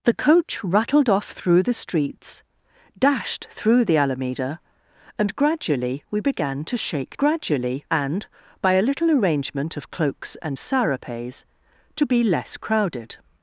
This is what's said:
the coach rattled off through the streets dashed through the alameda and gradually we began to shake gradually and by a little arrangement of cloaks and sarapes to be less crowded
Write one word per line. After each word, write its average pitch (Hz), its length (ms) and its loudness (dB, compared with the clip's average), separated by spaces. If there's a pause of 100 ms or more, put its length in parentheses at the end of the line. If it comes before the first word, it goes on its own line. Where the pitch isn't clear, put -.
the 226 120 4
coach - 480 2
rattled 220 480 2
off 196 200 0
through 180 300 2
the 175 140 0
streets - 680 -4 (560)
dashed 262 540 0
through 233 340 2
the 170 120 4
alameda 131 600 0 (600)
and 208 160 0
gradually 147 760 0
we 208 100 -2
began 147 440 -2
to 240 140 -4
shake - 440 -4
gradually 147 720 0
and 151 360 -2 (340)
by 185 140 2
a 190 80 4
little 277 280 0
arrangement 160 680 0
of - 120 -10
cloaks - 520 -4
and 139 160 -4
sarapes 127 880 -4 (500)
to 294 120 0
be 240 180 2
less 160 340 0
crowded 185 600 -4 (240)